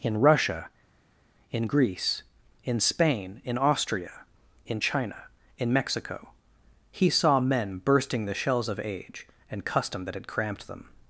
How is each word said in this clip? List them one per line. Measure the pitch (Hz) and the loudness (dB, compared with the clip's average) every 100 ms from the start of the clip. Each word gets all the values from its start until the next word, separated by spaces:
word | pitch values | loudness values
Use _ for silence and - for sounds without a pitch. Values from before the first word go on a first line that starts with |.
In | 123 107 | 0 4
Russia, | 135 151 - 82 - _ _ _ _ _ _ _ _ | 6 6 2 -4 -10 _ _ _ _ _ _ _ _
in | 117 110 | -4 2
Greece, | 143 117 92 - - - _ _ _ | 4 2 2 -4 -4 -10 _ _ _
in | - 117 | -4 0
Spain, | - - 165 117 92 104 | 0 4 2 2 -6 -10
in | 131 120 | -6 2
Austria, | 143 143 - 101 87 - - _ _ _ - | 2 2 0 -4 -6 -14 -20 _ _ _ -8
in | 110 | -2
China, | - 139 113 - - _ _ - | 0 -2 -4 -8 -18 _ _ -4
in | 120 | 0
Mexico, | 135 - - - - - _ _ _ _ _ _ | 0 0 -6 -6 -12 -12 _ _ _ _ _ _
he | - 185 | 0 2
saw | - 160 135 | 4 4 4
men | 131 131 101 92 | 4 0 -2 -4
bursting | 139 139 - 123 | 2 2 2 -4
the | 101 | -4
shells | 98 - 123 113 | -4 -2 0 -2
of | 98 | -4
age | 107 95 - - - _ _ | -6 -8 -10 -16 -18 _ _
and | 101 | -8
custom | - 135 - 95 | 0 -2 -2 -6
that | 92 | -6
had | 95 101 | -8 -6
cramped | - 107 98 - | -4 -2 -4 -10
them. | 90 - - | -14 -14 -20